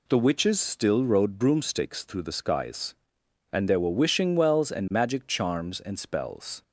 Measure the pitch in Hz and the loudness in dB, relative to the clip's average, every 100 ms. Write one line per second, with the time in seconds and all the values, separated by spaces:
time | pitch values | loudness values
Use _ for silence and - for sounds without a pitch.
0 | _ 127 123 147 208 202 - - 107 110 | _ 2 4 2 2 0 -4 0 2 2
1 | 131 101 104 98 127 156 - - 67 - | 4 4 2 2 2 2 -2 -4 -6 -8
2 | - 95 78 - - 73 60 - - _ | -8 -8 -6 -6 -2 -2 -2 -10 -12 _
3 | _ _ _ _ _ 92 98 92 87 92 | _ _ _ _ _ -2 2 2 2 2
4 | 160 - 180 175 156 156 151 - 98 107 | 2 2 2 2 4 2 0 -4 -2 0
5 | 120 135 - - 90 85 85 92 - 98 | 0 -2 -4 -2 -2 -2 -6 -8 -10 -10
6 | - 76 62 50 - - _ | -6 -6 -6 -10 -14 -16 _